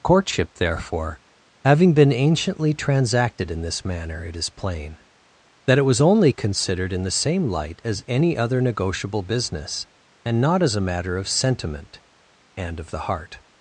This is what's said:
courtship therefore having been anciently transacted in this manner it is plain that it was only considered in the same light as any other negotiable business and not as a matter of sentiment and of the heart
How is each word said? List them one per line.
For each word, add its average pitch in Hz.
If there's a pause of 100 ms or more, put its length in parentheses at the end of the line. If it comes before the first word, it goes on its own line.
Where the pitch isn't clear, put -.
courtship 185
therefore 82 (420)
having 156
been 143
anciently 151
transacted 120
in 82
this 82
manner 82
it 85
is 82
plain 80 (720)
that 131
it 139
was 131
only 180
considered 92
in 92
the 92
same 165
light 80
as 113
any 147
other 120
negotiable 104
business 95 (380)
and 117
not 165
as 131
a 104
matter 90
of 95
sentiment 85 (560)
and 82
of 80
the 76
heart 82 (220)